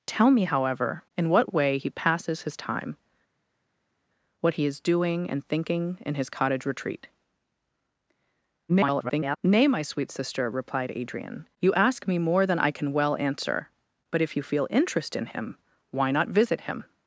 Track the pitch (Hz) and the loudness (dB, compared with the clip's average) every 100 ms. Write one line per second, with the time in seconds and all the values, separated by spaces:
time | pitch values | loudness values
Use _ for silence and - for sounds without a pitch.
0 | - - 233 254 180 139 131 127 123 160 | -8 4 6 6 4 0 0 0 -2 -4
1 | _ - 165 180 - 156 143 139 - - | _ -2 4 4 4 2 2 0 -2 -2
2 | 165 165 - 160 151 - - 113 - 151 | 0 0 -2 -6 -6 -8 -6 -6 -6 -12
3 | _ _ _ _ _ _ _ _ _ _ | _ _ _ _ _ _ _ _ _ _
4 | _ _ _ _ 170 160 143 139 - 175 | _ _ _ _ -2 2 -2 0 0 2
5 | 175 170 175 139 - 156 170 170 170 180 | 2 -2 -2 -4 -2 -4 0 -2 -2 -4
6 | - 143 131 - 135 135 139 131 - - | -6 -4 -4 -2 0 0 -2 -4 -6 -8
7 | - _ _ _ _ _ _ _ _ _ | -14 _ _ _ _ _ _ _ _ _
8 | _ _ _ _ _ _ - 185 139 143 | _ _ _ _ _ _ 2 4 4 2
9 | - - 139 147 175 208 285 190 151 - | 0 -2 -2 0 4 6 4 2 -2 -4
10 | 139 - 131 - 123 131 - 135 127 - | -4 -6 -6 -2 -2 -4 -4 -4 -4 -6
11 | 120 92 - - - _ 180 185 220 254 | -6 -8 -10 -12 -14 _ 2 4 2 2
12 | - 180 165 180 190 170 147 - 143 143 | -2 0 2 2 2 2 0 0 -2 0
13 | 147 151 143 143 - 53 - _ _ _ | 0 0 -2 -2 -4 -4 -6 _ _ _
14 | _ 165 160 147 139 143 135 240 359 165 | _ -2 0 -2 -2 -2 2 2 2 -2
15 | - - 113 - 110 - _ _ _ 135 | -4 -6 -6 -6 -8 -12 _ _ _ -2
16 | 135 143 - 180 233 - - - - _ | 2 2 2 2 2 -2 -4 -8 -10 _